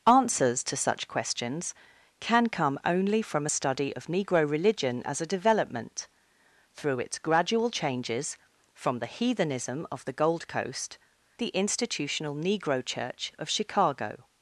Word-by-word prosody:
Answers 225 - +7
to - - -2
such - - 0
questions 135 +9 -3 0.4
can 235 +1 +5
come 145 -10 0
only 195 +5 +3
from 150 -8 -2
a 150 - +2
study 140 -1 +1
of 125 - -11
Negro 170 -3 +2
religion 150 - +2
as 145 0 -3
a 165 - -2
development, 195 +5 +1 0.7
through 135 -5 -2
its - - -4
gradual 175 +9 +3
changes 125 - -2 0.4
from 120 - -2
the 115 - -4
heathenism 160 - -1
of 135 - -9
the 135 - -6
Gold 160 +4 +1
Coast - - -4 0.4
the 235 - -2
institutional 160 -7 0
Negro 155 -5 0
church - - -4
of - - -8
Chicago. - - 0
160 Hz, 135 wpm, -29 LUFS, 135-205 Hz, 0.7 s, Answers